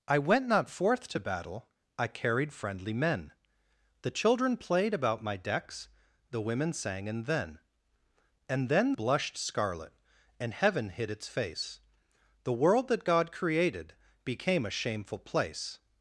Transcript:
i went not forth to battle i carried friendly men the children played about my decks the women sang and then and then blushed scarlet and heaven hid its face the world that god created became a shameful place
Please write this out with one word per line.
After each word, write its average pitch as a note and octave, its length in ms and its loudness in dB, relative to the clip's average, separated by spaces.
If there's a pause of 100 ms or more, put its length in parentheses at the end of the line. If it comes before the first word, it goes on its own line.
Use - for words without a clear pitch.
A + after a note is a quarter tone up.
i C#3+ 100 4
went G3+ 300 4
not G3 200 4
forth A#3 420 0
to - 100 -4
battle F#2 500 -6 (280)
i A#2 100 0
carried B2+ 460 -2
friendly G2 400 -6
men A#2 400 -2 (680)
the - 80 -2
children B3 480 2
played G3 380 0
about A2+ 260 0
my G#2 160 -2
decks - 520 -4 (420)
the A#2 100 -2
women B2 320 0
sang G2 340 -6
and A2+ 200 -4
then G2+ 320 -4 (920)
and C3+ 180 0
then G#3 260 4
blushed C3+ 480 0
scarlet F2 540 -2 (460)
and A#2 140 -4
heaven E3 380 2
hid A2+ 180 -4
its G#2+ 200 -8
face - 520 -6 (600)
the B2+ 100 0
world F#3+ 360 4
that G#3+ 200 0
god E3 240 4
created D#3 600 0 (320)
became C#3 400 2
a G2 120 -4
shameful G#2+ 420 -4
place - 600 -4 (220)